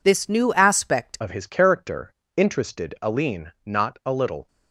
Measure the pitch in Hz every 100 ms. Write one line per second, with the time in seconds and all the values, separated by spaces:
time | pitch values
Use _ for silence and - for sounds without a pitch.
0 | 196 190 - 220 240 185 196 196 - 131
1 | - - 107 104 - - 190 180 - 71
2 | - _ _ - 202 - 117 - 82 -
3 | 110 120 156 92 80 _ - 104 110 -
4 | 135 131 120 78 - _ _